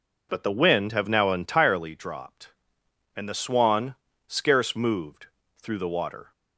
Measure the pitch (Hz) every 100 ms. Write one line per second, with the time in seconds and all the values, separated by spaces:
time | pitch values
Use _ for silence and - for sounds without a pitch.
0 | _ _ _ 185 - 101 180 117 104 110
1 | 101 110 98 92 85 160 147 92 82 78
2 | 90 71 65 _ - _ _ _ _ _
3 | _ - 101 101 - 123 113 107 127 -
4 | _ _ _ - - 135 117 113 117 101
5 | 78 _ - _ _ _ - 104 90 87
6 | 78 60 - _ _